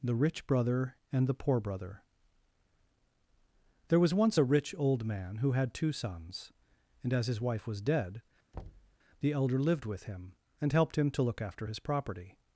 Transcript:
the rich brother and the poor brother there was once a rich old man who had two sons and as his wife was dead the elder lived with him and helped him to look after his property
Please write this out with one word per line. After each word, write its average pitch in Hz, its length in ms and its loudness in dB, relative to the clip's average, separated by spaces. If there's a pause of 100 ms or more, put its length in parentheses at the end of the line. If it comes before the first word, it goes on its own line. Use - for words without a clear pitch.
the 120 120 0
rich 143 320 0
brother 127 480 0 (180)
and 131 140 4
the 131 80 0
poor 127 240 0
brother 95 420 -8 (1900)
there 170 100 6
was 175 160 4
once 214 240 4
a 147 80 6
rich 143 320 2
old 135 280 2
man 101 340 -4
who 135 120 2
had 127 220 0
two 156 180 -2
sons 87 640 -10 (500)
and 127 100 0
as 120 140 0
his 113 140 -2
wife 120 260 -2
was 104 140 -6
dead 110 400 -2 (1000)
the 143 100 0
elder 135 300 2
lived 151 240 2
with 104 200 -6
him 95 280 -12 (280)
and 147 120 0
helped 156 260 4
him 143 140 4
to 143 100 2
look 120 180 0
after 107 280 -6
his 110 120 -8
property 98 600 -6 (160)